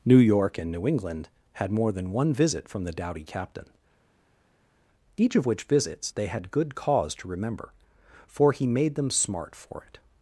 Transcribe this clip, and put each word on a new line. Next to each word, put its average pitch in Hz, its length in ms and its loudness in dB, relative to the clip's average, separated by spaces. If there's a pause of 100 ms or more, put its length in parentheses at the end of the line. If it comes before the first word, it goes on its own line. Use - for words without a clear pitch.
New 123 140 8
York 104 400 6
and 82 140 -6
New 85 160 -4
England 87 420 -4 (240)
had 98 180 -4
more 110 200 0
than 92 200 -6
one 139 220 0
visit 135 340 -2
from 95 180 -8
the 85 60 -6
doughty 82 320 -8
captain, - 440 -10 (1500)
each 208 180 2
of 135 120 4
which 117 180 0
visits 131 480 0
they 104 160 -4
had 92 240 -8
good 143 240 -2
cause 110 400 -2
to - 140 -14
remember, 95 460 -6 (520)
for 143 280 4
he 139 120 -2
made 143 300 0
them 139 140 -2
smart - 440 -4
for - 380 -18
it. - 80 -20 (220)